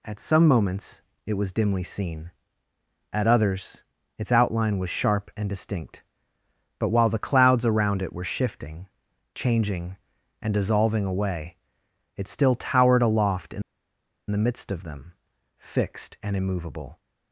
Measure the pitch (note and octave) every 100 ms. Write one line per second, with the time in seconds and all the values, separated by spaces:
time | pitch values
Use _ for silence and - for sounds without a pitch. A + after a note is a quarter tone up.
0 | - G#2 - D#3 E3 B2 G2+ G2 - -
1 | _ _ - G2+ G2 A2 G#2 F#2+ F2+ -
2 | F#2 D#2+ E2 _ _ _ _ _ _ _
3 | _ G#2+ G#2+ A#2+ G#2 F#2+ - - _ _
4 | _ - G#2+ A#2+ B2 A2+ A2 G2 F#2 -
5 | A2+ G2+ - - G#2 F#2+ - F#2 D2+ -
6 | _ _ _ _ _ _ _ _ G2+ A2+
7 | A2+ A2 - C3+ B2+ B2+ A#2 G#2+ G#2 G2
8 | F#2 F2+ F#2 - B2+ - D2+ D#2+ F#2+ _
9 | _ _ _ - B2 A#2 G#2 F#2 F2 F#2+
10 | _ _ _ _ A2 G#2 G2 G#2+ A2 G#2+
11 | G2 F#2 G2+ E2 D#2+ _ _ _ _ _
12 | _ - F#2+ - C3+ B2 - C3 B2+ B2
13 | A#2 A2 G2+ F#2 - - - _ _ _
14 | _ _ - G2+ A2+ A#2 - F2 E2+ C#2+
15 | D#2 _ _ _ _ _ - - F#2+ -
16 | - - G#2 G2 F#2+ F#2 E2 D2+ C2 -
17 | _ _ _